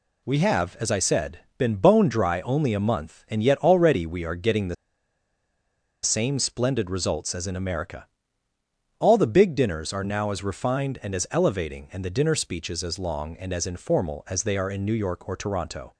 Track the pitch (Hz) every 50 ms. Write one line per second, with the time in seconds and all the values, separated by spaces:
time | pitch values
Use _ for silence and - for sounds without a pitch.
0 | _ _ _ _ _ 120 135 143 175 214 139 92 87 92 - - 117 104 110 95
1 | - - 156 101 76 69 - - _ _ _ _ 127 117 110 95 - 175 214 226
2 | 208 143 104 113 98 87 87 92 - 120 131 151 156 127 104 98 101 113 113 78
3 | 78 - - - _ _ 117 110 107 131 139 - - 165 185 180 170 160 135 92
4 | 82 80 85 90 82 82 87 87 90 113 104 107 101 90 87 _ _ _ _ _
5 | _ _ _ _ _ _ _ _ _ _ _ _ _ _ _ _ _ _ _ _
6 | - - - 110 113 131 143 127 - - _ - 120 131 135 113 104 87 95 92
7 | - 104 82 78 - - - 90 85 98 92 92 95 95 87 78 80 - 73 64
8 | - _ _ _ _ _ _ _ _ _ _ _ _ _ _ _ _ _ _ _
9 | 151 185 226 214 165 117 107 175 214 190 139 120 131 104 82 78 80 - 101 98
10 | 98 101 101 104 107 104 101 - 101 101 92 - - 127 127 139 139 139 127 -
11 | - 104 95 90 - - - 156 185 160 98 98 85 76 71 69 71 - - 95
12 | 92 90 90 123 147 160 156 - - _ 92 85 - - 87 82 92 85 80 -
13 | 92 85 78 73 76 80 82 - 92 92 90 87 - 92 90 87 - - 170 139
14 | 95 78 73 73 - - 95 92 - 107 98 98 92 98 98 98 98 101 113 110
15 | 101 90 87 - - - 95 - - 107 98 90 78 71 - 78 64 - _